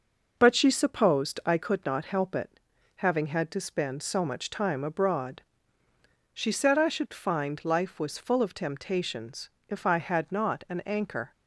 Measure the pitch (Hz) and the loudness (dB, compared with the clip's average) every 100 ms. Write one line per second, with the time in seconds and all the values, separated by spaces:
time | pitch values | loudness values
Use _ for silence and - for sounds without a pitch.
0 | _ _ _ _ 240 - 269 - 285 - | _ _ _ _ 6 8 4 4 -2 4
1 | 202 143 147 - - 170 - 190 139 135 | 4 4 0 -4 0 0 0 -2 -2 -4
2 | - 190 185 135 - _ _ _ _ - | -2 -2 -2 -4 -6 _ _ _ _ -2
3 | 190 160 151 165 160 196 - - 139 139 | 0 0 0 -2 -2 -4 -4 -4 -2 -4
4 | - 196 165 123 - - 302 135 147 156 | -4 -2 -2 -4 -8 -2 -2 0 -4 0
5 | 196 160 127 139 _ _ _ _ _ _ | 0 0 -4 -12 _ _ _ _ _ _
6 | _ _ _ - 226 208 277 277 320 - | _ _ _ -6 -4 2 4 4 2 0
7 | 285 - - 165 143 147 165 165 185 - | -8 -4 -2 0 -2 -4 0 0 0 -4
8 | 151 - - 247 214 - 160 139 - 185 | -8 -6 -2 0 0 -2 -6 -6 -4 -2
9 | 175 120 117 - - _ _ 202 202 170 | -2 -8 -10 -14 -16 _ _ -4 0 0
10 | - 170 156 196 214 135 - 175 - 208 | 2 -2 0 -2 -2 -4 -6 -8 -4 -4
11 | 208 120 117 _ | -4 -6 -10 _